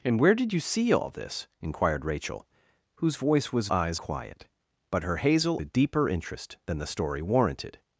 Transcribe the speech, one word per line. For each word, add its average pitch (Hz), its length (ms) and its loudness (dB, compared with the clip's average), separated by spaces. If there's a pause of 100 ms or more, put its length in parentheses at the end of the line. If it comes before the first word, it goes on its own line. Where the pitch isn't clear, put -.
"And 117 160 2
where 180 160 8
did 233 160 -2
you 180 80 0
see 226 320 0
all - 180 2
this?" - 380 -10 (140)
inquired 76 440 0
Rachel, 76 420 -4 (480)
whose 160 220 0
voice 143 360 2
was 117 180 0
eyes 85 300 0
quiet, - 520 -10 (440)
but 87 120 0
her 85 140 -2
hazel 160 420 2
a 76 60 -6
deeper 139 440 0
interest - 560 -6
than 82 140 -4
the 71 80 -6
story 73 340 -4
warranted. 98 600 -2 (200)